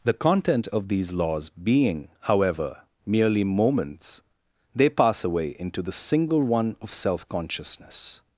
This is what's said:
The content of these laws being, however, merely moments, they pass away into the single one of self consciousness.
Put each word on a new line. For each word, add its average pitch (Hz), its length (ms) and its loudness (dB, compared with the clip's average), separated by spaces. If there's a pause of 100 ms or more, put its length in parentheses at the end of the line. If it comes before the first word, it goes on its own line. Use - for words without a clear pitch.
The 113 120 2
content 165 540 2
of 104 180 -2
these 95 260 -2
laws 80 380 -2
being, 104 580 0 (120)
however, 87 560 0 (280)
merely 107 380 2
moments, 98 760 0 (520)
they 135 160 4
pass 120 360 2
away 85 340 -2
into 90 240 -4
the 90 80 -6
single 156 500 0
one 117 400 0
of 110 120 -10
self - 340 -2
consciousness. - 960 -8 (160)